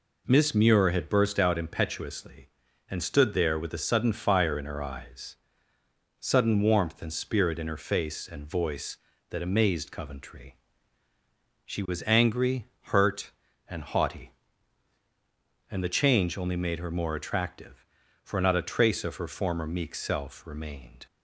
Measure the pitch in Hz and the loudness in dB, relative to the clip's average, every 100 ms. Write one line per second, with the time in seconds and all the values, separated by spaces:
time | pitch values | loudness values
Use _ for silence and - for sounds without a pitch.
0 | _ _ - 131 147 107 113 110 92 87 | _ _ 4 4 6 4 6 8 6 2
1 | 78 101 101 - 90 85 80 - 107 - | 2 2 2 2 2 2 -2 -2 -2 -2
2 | 73 - - 69 67 _ _ _ _ 92 | -8 -10 -14 -20 -20 _ _ _ _ -6
3 | - 143 123 95 82 80 82 - - 113 | 0 2 4 2 0 0 -4 -6 -2 0
4 | 117 104 - 95 82 73 71 73 71 64 | 0 0 2 4 2 -2 -4 -6 -6 -8
5 | 64 - - - _ _ _ _ _ _ | -12 -16 -18 -18 _ _ _ _ _ _
6 | _ _ - 135 113 107 104 110 82 - | _ _ 2 2 4 4 4 4 2 -4
7 | 82 - - 104 87 80 80 78 - 98 | -10 -8 -2 2 2 0 -4 -6 -2 -2
8 | 78 - - 80 73 92 82 71 - - | -2 -8 -10 -12 -4 -2 -2 -4 -10 -14
9 | _ _ _ 87 87 104 107 85 - - | _ _ _ -6 0 2 4 2 -4 -10
10 | 73 69 - 78 69 _ _ _ _ _ | -10 -10 -14 -16 -18 _ _ _ _ _
11 | _ _ _ _ _ _ - - 92 87 | _ _ _ _ _ _ -10 -6 -4 -4
12 | - 113 117 117 127 131 - _ - 101 | 2 4 4 2 -2 -2 -8 _ 0 4
13 | 101 - - _ _ _ _ 90 76 98 | 4 0 -14 _ _ _ _ -10 -2 0
14 | 76 73 - _ _ _ _ _ _ _ | 0 -4 -18 _ _ _ _ _ _ _
15 | _ _ _ _ _ _ _ 98 90 - | _ _ _ _ _ _ _ -4 -2 0
16 | 143 120 87 95 90 90 87 82 85 87 | 2 2 0 -2 -4 -2 -2 -4 -4 -2
17 | 82 78 - 98 90 - - 65 _ _ | -2 -4 -2 -2 -2 -8 -20 -20 _ _
18 | _ _ - 98 92 87 85 - 113 - | _ _ -6 0 2 2 0 2 2 2
19 | 85 - 82 - 92 85 80 87 80 - | -6 -6 -10 -4 -2 -2 -2 -4 -6 -8
20 | - 80 69 - - 76 76 71 58 62 | -4 -4 -4 -14 -12 -8 -8 -10 -14 -20
21 | - _ | -20 _